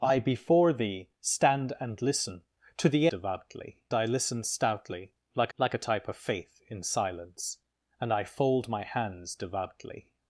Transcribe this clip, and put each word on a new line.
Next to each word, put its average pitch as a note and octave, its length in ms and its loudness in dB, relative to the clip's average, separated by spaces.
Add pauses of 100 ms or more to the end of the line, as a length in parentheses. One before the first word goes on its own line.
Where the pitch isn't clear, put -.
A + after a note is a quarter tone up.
I C3+ 140 4
before E3 560 4
thee G2+ 460 -4
stand C#3 600 2
and A#2 220 -4
listen; A#2+ 400 -2 (360)
To E3+ 120 4
the D3 180 4
devoutly - 880 -2
I A2+ 140 2
listen A#2 380 0
stoutly, G#2 720 -2 (200)
Like A#2 220 2
Like B2+ 160 2
a A#2 100 -4
type A2 240 -2
of G#2+ 80 -6
faith - 540 -6
in G2 140 -10
silence, F2+ 760 -4 (420)
And A#2 140 0
I G#2 100 0
fold C3 460 0
my G#2 140 -4
hands F#2+ 500 -6
devoutly. - 800 -10 (160)